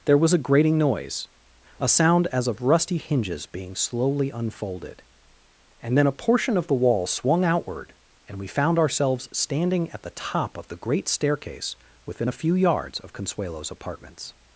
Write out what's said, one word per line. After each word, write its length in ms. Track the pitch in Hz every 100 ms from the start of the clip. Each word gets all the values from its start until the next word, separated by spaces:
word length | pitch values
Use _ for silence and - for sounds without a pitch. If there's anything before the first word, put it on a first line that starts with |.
There 120 | - 143
was 160 | 160
a 60 | 165
grating 400 | 131 139 156 156
noise, 480 | 151 92 69 - - _ _ _ _ -
a 80 | 131
sound 380 | - 165 175 175
as 160 | 127 123
of 160 | 104
rusty 340 | 127 165 - 170
hinges 480 | - 143 98 78
being 300 | - 92 92
slowly 560 | 92 - 117 131 143 135
unfolded, 720 | 117 113 - 101 92 76 - - _ _ _ _ _ _ _
and 160 | 117
then 120 | 131 143
a 100 | 135
portion 400 | - 240 - 196
of 80 |
the 80 | -
wall 320 | 131 123 104
swung 400 | 90 - 123 170
outward 480 | 180 165 - 78 - - _ _ -
and 140 | 101
we 80 | 95
found 300 | - 147 165
ourselves 500 | 156 - 139 127 -
standing 560 | - - 147 180 180 165
at 140 | -
the 80 | -
top 440 | - - 170 120 -
of 120 | -
the 80 | 85
great 320 | 113 165 -
staircase 680 | - 143 147 - 69 - - - _ -
within 240 | - 117
a 120 | -
few 140 | 160
yards 460 | 185 180 113 69 -
of 140 | -
Consuelo's 580 | - 98 - 92 80 76
apartments. 640 | - 95 82 82 78 - - _